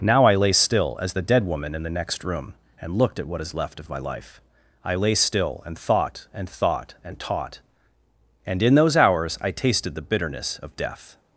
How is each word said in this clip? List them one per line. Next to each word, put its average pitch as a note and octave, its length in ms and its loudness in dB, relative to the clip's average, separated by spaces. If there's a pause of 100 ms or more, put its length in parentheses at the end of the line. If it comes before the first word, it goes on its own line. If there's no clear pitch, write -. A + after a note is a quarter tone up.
Now A#2+ 220 6
I G#2+ 80 8
lay G2 180 4
still F2+ 480 0
as F#2 140 -6
the F#2+ 100 -2
dead A2 240 2
woman D2+ 300 -4
in D#2+ 80 -6
the E2 60 -6
next E2+ 340 -6
room, E2 300 -6 (260)
and E2+ 180 -6
looked B2 220 2
at C#2+ 80 -6
what D#2+ 140 -6
is D#2+ 120 -8
left D2+ 280 -6
of D2+ 80 -16
my C#2 80 -8
life. C2 420 -10 (440)
I F2+ 100 -4
lay G#2 220 0
still, E2+ 500 -2
and E2+ 100 -8
thought, - 560 0
and F#2+ 160 -8
thought, D#2+ 460 -4 (100)
and E2 140 -14
taught. - 420 -6 (840)
And F#2 160 -2
in B2 140 6
those D#3 200 4
hours F#2 460 4
I G2 80 -2
tasted F#2 460 -2
the D#2+ 60 -6
bitterness D2 600 -4
of D2 140 -14
death. - 420 -10 (180)